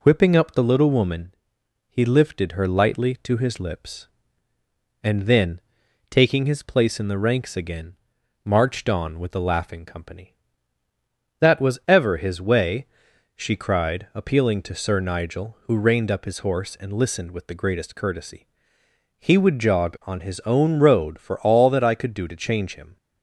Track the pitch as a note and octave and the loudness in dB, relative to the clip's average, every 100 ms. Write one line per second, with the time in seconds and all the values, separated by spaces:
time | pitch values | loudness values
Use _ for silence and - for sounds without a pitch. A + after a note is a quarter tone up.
0 | - D#3 F#3 E3+ - - A#2+ C3 D3 C3+ | 4 4 4 4 2 0 2 4 4 2
1 | F#2 E2+ F2+ _ _ _ _ _ _ - | 0 -4 -10 _ _ _ _ _ _ -2
2 | A#2+ C3+ D3+ - F#2+ F2+ F#2+ F#2 G#2+ A2 | 2 4 2 0 -4 -2 0 2 2 0
3 | B2 B2 - A#2+ B2+ - F2+ D#2+ - - | -4 -4 -4 -2 -2 -4 -10 -10 -14 -18
4 | - _ _ _ _ _ _ _ _ _ | -20 _ _ _ _ _ _ _ _ _
5 | A2+ G#2 G2 A#2+ F2+ E2+ _ _ _ _ | -2 -2 2 2 2 -6 _ _ _ _
6 | _ - C3 C#3 C3+ D3 - C3 A#2 - | _ 2 4 2 -2 -4 -2 0 0 0
7 | G#2 G2 A2 B2+ - - E2+ E2 E2 _ | -4 -2 0 -2 -4 -10 -8 -10 -12 _
8 | _ _ _ _ G#2 G#2 B2+ - - F#2 | _ _ _ _ 0 2 2 -2 -4 -2
9 | D#2+ E2 F2 F#2+ F2+ E2+ E2+ E2+ E2+ E2+ | -4 -8 -8 -4 -2 -2 -4 -16 -16 -18
10 | - F2 F#2+ _ _ _ _ _ _ _ | -18 -20 -20 _ _ _ _ _ _ _
11 | _ _ _ _ D#3+ D#3 C3+ B2 - F#3 | _ _ _ _ 2 4 0 -2 2 4
12 | A#2+ E2+ G2 F2 F#2+ A#2+ F2 A2+ - _ | 4 -2 -4 -6 0 2 2 -4 -10 _
13 | _ _ _ _ - G#2+ - F#2 D#2+ F2+ | _ _ _ _ -6 -4 -2 -2 0 -6
14 | G#2 A2 - C#3 B2 G#2 - - - G2 | -10 -14 -2 0 0 -2 -6 -8 -2 -2
15 | F#2 F2 E2+ F#2+ G#2+ - - A2 A2 A#2 | -2 -4 -6 -8 -12 -14 -4 0 2 2
16 | G#2+ G2 - - G2+ F2+ G2 - G2 G2+ | 0 -4 -6 -6 -4 -4 -6 -14 -10 -4
17 | B2 - F2 F2+ - F2+ G2 F2 - - | -4 -4 -10 -12 -12 -6 -4 -4 -8 -8
18 | G2+ E2+ - - _ _ _ _ _ _ | -6 -6 -14 -20 _ _ _ _ _ _
19 | _ _ - F#3 F#3+ C3+ A2 F#2 F2 - | _ _ 2 4 4 2 0 2 0 -6
20 | - F#2 F2+ F2+ G#2+ B2+ D#3 D#3 D3 A2 | -10 -8 -8 -8 -2 2 2 4 6 4
21 | D#2 D#2+ _ F#2+ G#2+ A2+ C3 C3 A#2+ A2+ | 0 -10 _ -2 4 6 4 4 0 0
22 | B2+ G2+ E2+ E2+ - A2 F#2+ - D2+ _ | -6 -6 -8 -8 -4 -4 -4 -10 -20 _
23 | _ _ | _ _